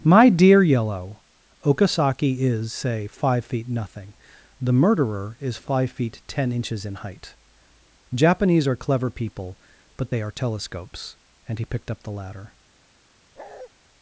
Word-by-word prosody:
"My 205 +10 +9
dear 195 0 +8
yellow! 105 - 0 0.4
Okasaki 145 - +2
is, 115 -3 -1
say, 115 -5 -4
five 125 +2 -1
feet 120 0 -6
nothing. 105 -3 -8 0.4
The 125 -1 0
murderer 115 - +1
is 125 -5 -6
five 130 -2 -2
feet 120 -4 -7
ten 140 -4 -2
inches 115 -3 -5
in 100 -1 -9
height. 100 -1 -14 0.8
Japanese 165 +3 +3
are 130 - +1
clever 130 0 -2
people, 100 -5 -9 0.4
but 130 -3 -6
they 120 -3 -3
are 105 0 -7
telescopes," 110 -4 -8 0.3
and 110 - -6
he 115 - -4
picked 120 -1 -8
up 115 0 -9
the 110 - -11
ladder. 100 +1 -13
120 Hz, 135 wpm, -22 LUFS, 110-140 Hz, 0.8 s, My